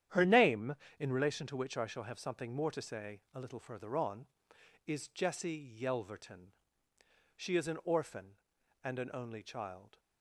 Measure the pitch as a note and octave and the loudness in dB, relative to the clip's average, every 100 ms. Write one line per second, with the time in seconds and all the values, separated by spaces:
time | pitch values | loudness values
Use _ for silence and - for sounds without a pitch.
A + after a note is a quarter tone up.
0 | _ F3+ F3+ A#3 G3 G#2+ A#2 C#3+ - - | _ 4 10 10 10 6 -2 -6 -12 -4
1 | C#3 B2+ D3 - C3+ C3 B2+ C3+ A2 C3 | 0 2 2 0 -6 -4 -2 -2 -2 -4
2 | G#2+ A#2+ C#3+ B2+ A#2 B2+ D#3 C3+ - A2+ | -8 -6 -6 -6 -4 0 -2 -2 -6 -8
3 | G#2 G#2 _ C3 B2+ A#2 - A2+ G#2+ C#3+ | -8 -12 _ -12 -10 -10 -12 -12 -4 0
4 | C3 G2+ - _ _ - - _ - D3+ | 0 -4 -14 _ _ -20 -20 _ -6 -6
5 | - - F#3 - F3 D#3 C#3 A2 B2+ B2+ | -6 -2 -2 0 -6 -6 -10 -2 0 0
6 | G2 G2+ - F#2 F#2 _ _ _ _ _ | -2 -12 -12 -18 -18 _ _ _ _ _
7 | _ _ _ - - F3 D#3 D#3 F3 E3 | _ _ _ -12 0 0 2 -4 2 2
8 | C#3+ G#2+ F#2+ G2+ _ _ _ _ C3 B2+ | 0 -10 -14 -20 _ _ _ _ -6 -4
9 | B2+ C3 A#2+ A2 - B2 G2+ F#2 G2+ - | -4 -6 -6 -8 -8 -6 -6 -8 -18 -20
10 | _ _ | _ _